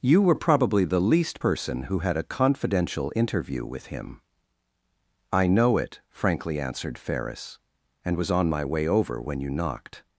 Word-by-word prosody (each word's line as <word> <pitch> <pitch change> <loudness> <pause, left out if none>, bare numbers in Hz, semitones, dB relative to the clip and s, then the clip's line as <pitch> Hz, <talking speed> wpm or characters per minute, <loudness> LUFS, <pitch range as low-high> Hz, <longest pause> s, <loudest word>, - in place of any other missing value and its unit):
You 150 +10 +7
were 175 -5 +6
probably 125 - +3
the 90 +1 +1
least 160 - +2
person 65 +1 -2
who 95 +7 -2
had 85 -1 -1
a 80 - -1
confidential 95 - 0
interview 70 - -1
with - - -10
him." - - -10 1.1
"I 95 0 +3
know 115 +6 +5
it," - - -5
frankly 80 -3 -1
answered 65 -3 -5
Ferris, - - -6 0.4
"and 90 -1 -1
was 90 -2 -2
on 90 -1 +2
my 75 -2 -1
way 75 +2 -1
over 85 - +1
when 70 +2 -5
you 70 0 -5
knocked." 75 +4 -6
90 Hz, 165 wpm, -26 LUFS, 75-115 Hz, 1.1 s, You